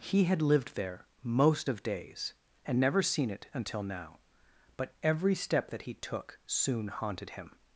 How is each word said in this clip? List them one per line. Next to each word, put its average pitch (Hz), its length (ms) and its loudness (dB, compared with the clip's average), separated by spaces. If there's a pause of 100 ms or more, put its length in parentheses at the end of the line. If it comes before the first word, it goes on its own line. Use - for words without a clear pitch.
He 196 220 4
had 175 180 2
lived 147 340 4
there 92 300 -6 (160)
most 135 480 4
of 117 160 -4
days 95 500 -6 (320)
and 127 140 2
never 147 240 4
seen 135 260 0
it - 240 -8
until 110 300 -4
now, 90 360 -8 (580)
but - 260 -6
every 165 320 4
step - 360 0
that - 120 -8
he 117 140 -8
took - 500 -8
soon 113 440 0
haunted 98 420 -6
him. - 260 -14 (200)